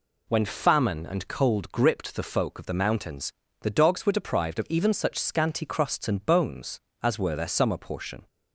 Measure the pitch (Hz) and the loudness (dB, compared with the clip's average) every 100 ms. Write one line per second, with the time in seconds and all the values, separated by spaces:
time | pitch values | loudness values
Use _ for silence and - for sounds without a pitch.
0 | _ _ _ 113 107 - - 151 120 78 | _ _ _ 0 0 2 4 4 2 -2
1 | 82 98 - - 131 107 92 - 139 - | -4 -6 -6 0 2 2 -2 2 2 2
2 | - - - 110 85 - - 90 101 113 | -8 -8 -2 -2 -2 -4 -4 0 2 0
3 | - 71 - _ _ _ 110 104 160 185 | -2 -8 -10 _ _ _ -2 4 4 4
4 | - 196 - 98 82 80 - 165 208 208 | 0 -2 0 0 0 -4 -2 0 0 0
5 | - - - - 160 - 147 - 139 - | -2 -2 -4 0 0 -2 -6 -2 -2 -2
6 | - 101 - 175 117 65 - - _ _ | -2 -2 2 2 2 -6 -12 -14 _ _
7 | 117 113 92 76 85 - 123 87 - 71 | -4 0 0 0 -2 0 2 0 -4 -8
8 | - - - _ _ | -8 -12 -16 _ _